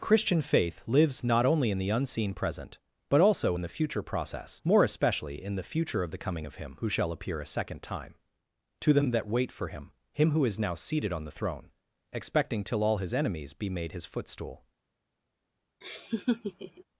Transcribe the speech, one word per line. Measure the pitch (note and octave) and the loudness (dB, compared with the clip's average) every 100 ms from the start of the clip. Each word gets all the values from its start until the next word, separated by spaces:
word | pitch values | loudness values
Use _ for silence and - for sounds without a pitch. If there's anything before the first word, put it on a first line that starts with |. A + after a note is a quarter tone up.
Christian | - G#3+ - E3+ | 4 4 4 0
faith | - C3 F2 - - | 4 2 2 -4 2
lives | C3 D#3+ C3 | 4 4 2
not | A#2+ A#2 | 2 4
only | B2 D#3+ A#2+ | 4 4 2
in | F#2+ | 2
the | F#2+ | 2
unseen | A2+ C#3 - G#2 | 2 0 0 -2
present | F#2 F2+ D#2 C2+ - _ _ _ | 0 -2 -4 -10 -14 _ _ _
but | C#3+ | 6
also | G3 F#3+ G2 | 6 6 2
in | F2 | 0
the | E2+ | -2
future; | - D3+ A2 | -2 -2 -2
process | - F2+ D2+ - - - | -2 -2 -2 -6 -10 -6
more | D#3+ G#3 | 2 4
especially | B2+ - C3 - D2+ C#2+ | 4 2 0 0 -6 -6
in | G2 G2 | -4 -4
the | |
future | - D#3+ D#3+ G#2 | -2 -4 -2 -2
of | F2 | -4
the | F2+ | -4
coming | - E2+ | -4 -4
of | D2+ - | -6 -8
Him | C#2+ C#2 | -12 -4
who | A2 | -4
shall | - E2+ | -2 -2
appear | E2 - D#2 | -4 -4 -4
a | D2 | -2
second | - F#2+ D#2+ | -4 -4 -8
time | - F2 A#1+ - _ _ _ _ _ _ | -8 -8 -8 -18 _ _ _ _ _ _
to | - | 4
them | C#3 C#3+ | 4 4
that | A#2 G#2 | 0 0
wait | A#2 B2+ | -2 -2
for | - E2+ | -4 -8
Him, | D#2 C#2+ _ _ | -8 -14 _ _
Him | - D#3+ | 0 2
who | D3+ | 4
is | B2+ G2 | 2 2
now | G2+ | -2
seated | E2+ - D#3 G#2+ | -2 -2 0 -2
on | E2+ | -4
the | D#2 | -6
throne, | - G2+ C#2+ - _ _ _ _ | -6 -6 -6 -14 _ _ _ _
expecting | A#2+ - D#3 - A2 | -6 -2 0 0 -4
till | G2+ A2+ | -2 0
all | G#2+ G#2 | 2 0
His | F#2 | 0
enemies | B2 D3 E2 C#2+ | -2 -2 -2 -6
be | - G2 | -6 -4
made | F2+ E2+ | -2 -4
His | F2+ | -6
footstool. | - - - - D2 C2 _ _ _ _ _ _ _ _ _ _ _ _ - - - A3 - A3+ G3+ - - - - | -6 -8 -8 -8 -8 -10 _ _ _ _ _ _ _ _ _ _ _ _ -16 -16 -6 -4 0 -2 -4 -10 -16 -16 -20